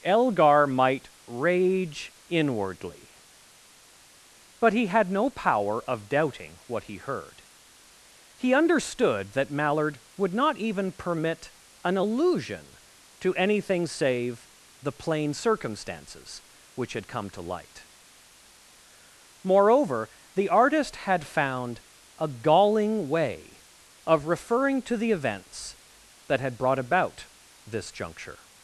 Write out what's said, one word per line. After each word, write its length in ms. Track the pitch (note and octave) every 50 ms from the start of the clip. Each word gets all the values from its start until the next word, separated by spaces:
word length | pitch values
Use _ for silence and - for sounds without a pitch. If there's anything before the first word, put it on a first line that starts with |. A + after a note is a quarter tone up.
| -
Elgar 600 | E3 F#3+ A#3 B3 C4 G3+ E3+ D#3 D3 C#3+ D3 D3
might 460 | C#3 C3 B2+ C3 C3 C3+ C3 - - - - -
rage 840 | - A#2+ A#2+ C#3+ E3+ F3+ F3+ F#3 F3+ F#3+ F#3+ F#3 D#3+ C#3+ - - - - - -
inwardly, 840 | - E3+ E3 D3+ C#3+ B2 G#2+ G2 F#2+ F2+ - - F2 D2+ - - - - - - - - - - - - - - - - - - - - - - - - - - - - - - - - -
but 140 | A#3 A3+ G3
he 140 | A#3 A#3+
had 240 | F3+ F#3 A3+ G#3 F3+
no 180 | G3 G3 A3+ C#4
power 540 | - - - F3 C3 G#2+ G2+ G2+ G#2 A#2+ -
of 220 | - B2+ A2 G#2 G#2
doubting 480 | C#3 C#3+ D#3+ D3 A#2 - F2+ D2+ E2 E2 -
what 200 | - A#2+ G#2+ -
he 120 | - G#2
heard. 460 | F2+ - - C3+ G2+ D2 - - - - - - - - - - - - - - - - - - - - - -
He 200 | - - B3+ B3+
understood 760 | C#4 E4 E4 F4 B3+ - - - - B3 E3 A#2 G2 G2 G2+ -
that 180 | C3+ C#3 -
Mallard 480 | C#3+ C#3+ D3+ D3 D3 D#3 D3+ D3+ D3 C3 - - -
would 160 | - G3+ F#3 F3
not 240 | A3+ C#4 D#4 C#4
even 340 | - G#3 A3+ G3 F#3+ G3 F#3
permit 600 | - - - F3+ E3+ D#3+ D#3 E3 E3 - - - - - - - - - -
an 140 | F3+ F#3
allusion 800 | G3 F#3 G#3 A3+ B3+ E4 F4+ E4+ G3 A2+ - G2+ E2 D2 C2+ - - - - - - - - - -
to 140 | - F#3 F3+
anything 500 | D#3+ F#3 G3+ G#3 G#3 - - F#3+ F3 F3
save 640 | D3+ - - D#3+ C3+ B2+ A#2+ B2 B2 A#2+ - - - - - - - - -
the 120 | C#3 D3 -
plain 400 | - - E3+ D#3+ D#3 D3+ D3 C#3+
circumstances 1080 | - - A#3 A3 - - B2 G#2 - - - F2+ D2+ D2 - - - B1+ - - - - - - - - - -
which 180 | - B2 - -
had 140 | A#2 F#2+
come 220 | - - A#2+ G2+ G2
to 100 | - G2+
light. 460 | F2 E2+ F2+ E2 D2+ - - - - - - - - - - - - - - - - - - - - - - - - - - - - - - - - - - - -
Moreover, 680 | F#3 F#3 G3 G3+ G#3 A#3 C#4+ C#4+ F3+ B2+ A2 A2 - - - - - -
the 140 | F#3+ G3
artist 480 | - E3+ G#3 B3 C#4 D4+ D#4 C4+ - -
had 300 | - - G3+ F#3 F3 C#3+
found 560 | - - D#3+ C#3+ C3+ C3 B2+ B2 A#2+ A#2 - - - - - - - -
a 100 | - D#3+
galling 840 | D3+ C3+ A#2 A2+ D#3 D#3 F3+ G3+ G#3 G#3+ G#3+ G#3 G#3+ A3 G#3+ E3+ C3
way 540 | D3+ E3 D#3 A#2+ F#2 D2+ - - - - - - - - - - - - -
of 220 | - E3 D3+ C#3+
referring 540 | D#3+ F3 - - - A#3 B3 C4+ C#4 C#4 C4 -
to 120 | - A#3+
the 160 | G#3 A3+ A#3
events 640 | G#3+ E3 C3+ A#2+ G#2 F#2+ - - - - - - - - - - - - - - - - -
that 120 | - C#3 B2
had 180 | C3+ C3+ B2
brought 220 | G#2+ C3 B2+ C3+ C3+
about 480 | C3 A#2+ E3 F#3 D#3+ G#2 - - - - - - - - - - -
this 240 | - A2+ G#2+ F2+ -
juncture. 480 | - - F#2+ E2+ E2 - - - C2 - - - - -